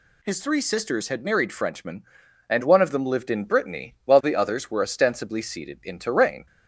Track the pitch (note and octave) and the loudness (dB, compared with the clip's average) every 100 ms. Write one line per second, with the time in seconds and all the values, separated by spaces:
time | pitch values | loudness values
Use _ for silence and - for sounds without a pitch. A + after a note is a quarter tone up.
0 | _ _ - F#3 C#4+ D4+ - A3 G#3+ A#2+ | _ _ -4 -4 0 0 2 -2 0 -2
1 | - C3 D#3 G#3+ A2 - F#2+ D#2 E2 F2+ | -2 -4 0 0 0 0 -2 -2 -10 -12
2 | - - _ _ - A#2 B2+ F#3 F3 C#3 | -14 -20 _ _ 0 0 8 8 8 2
3 | C3 B2+ - A2 G#2 B3 - D2+ C#2 - | 2 0 0 -2 2 0 0 -10 -10 -10
4 | - C#3 C#3+ G2+ G2+ A#2+ - G#2+ G2+ - | -6 -4 -2 0 0 -2 -4 -4 -4 0
5 | B2+ A#2 G#2+ A2 A2+ - C#2+ C#2+ - F2+ | 0 0 -8 -8 -8 -10 -12 -12 -14 -8
6 | A#2 C#3+ B3 C2+ - _ | -4 0 0 -2 -20 _